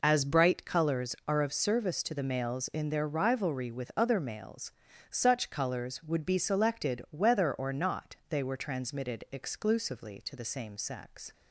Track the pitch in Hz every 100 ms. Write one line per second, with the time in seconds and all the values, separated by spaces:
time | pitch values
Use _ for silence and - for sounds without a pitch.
0 | 147 151 139 160 175 - - 175 156 131
1 | 123 - - 151 143 - - 233 214 -
2 | - 143 135 127 120 127 - 151 151 151
3 | 151 156 202 247 190 135 123 117 123 -
4 | 233 214 135 107 - - - _ _ -
5 | - - 247 247 - - 131 123 123 -
6 | 156 165 151 185 - 196 220 220 139 123
7 | - 151 214 240 165 - 135 135 180 113
8 | - - _ 147 131 131 - 127 127 143
9 | 127 117 - 135 - - 208 226 - -
10 | 110 101 - 123 117 135 110 101 - 113
11 | - - - _ _